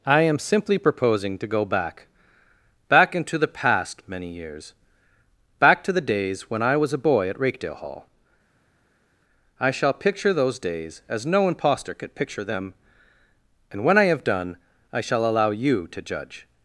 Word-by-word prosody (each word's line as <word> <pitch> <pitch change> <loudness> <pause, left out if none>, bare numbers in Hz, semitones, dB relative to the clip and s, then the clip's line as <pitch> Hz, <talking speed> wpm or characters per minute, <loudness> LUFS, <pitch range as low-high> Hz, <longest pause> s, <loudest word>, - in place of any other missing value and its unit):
I 140 +3 +6
am 155 -3 +2
simply 205 -2 +1
proposing 110 - 0
to 115 - -8
go 110 0 -1
back 100 - -4 0.8
back 185 0 +8
into 165 -2 -3
the 155 -1 +1
past - - -1
many 90 -2 -10
years 80 -3 -14 0.9
back 175 0 +7
to 195 - -2
the 185 - +1
days 95 - -3
when 115 0 -3
I 125 +3 +3
was 150 0 +1
a 150 -3 -4
boy 120 -12 +3
at 100 - -8
Rakedale 130 -2 -3
Hall. - - -14 1.5
I 130 +1 +2
shall 135 +1 +1
picture 200 0 0
those 130 -6 0
days 80 -4 -8
as 115 +2 -5
no 195 +3 +3
impostor 170 - -1
could - - -13
picture - - -6
them 95 0 -7 1.0
and 100 - -8
when 195 - +5
I 210 - +9
have 165 -8 +1
done 90 -2 -3 0.4
I - - -2
shall 115 -2 -1
allow 110 -1 +2
you 110 - -1
to - - -12
judge." - - -10
125 Hz, 170 wpm, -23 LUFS, 95-160 Hz, 1.5 s, I